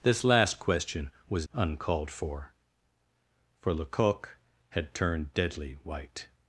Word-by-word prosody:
This 120 -1 +5
last 120 -6 +7
question 75 -4 0 0.2
was 80 -3 -1
uncalled 80 -1 -1
for; 70 -2 -7 1.1
for 95 - +1
Lecoq 100 +7 0 0.3
had - - -4
turned 80 -5 0
deadly 75 -7 -2
white. 75 -5 -9
80 Hz, 110 wpm, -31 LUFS, 75-95 Hz, 1.1 s, last